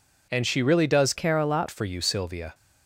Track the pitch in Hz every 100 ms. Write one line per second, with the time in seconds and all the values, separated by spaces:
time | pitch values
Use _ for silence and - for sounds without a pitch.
0 | _ _ _ 123 120 135 127 170 123 143
1 | 135 - 170 156 147 151 - - 101 90
2 | - 104 90 87 80 - _ _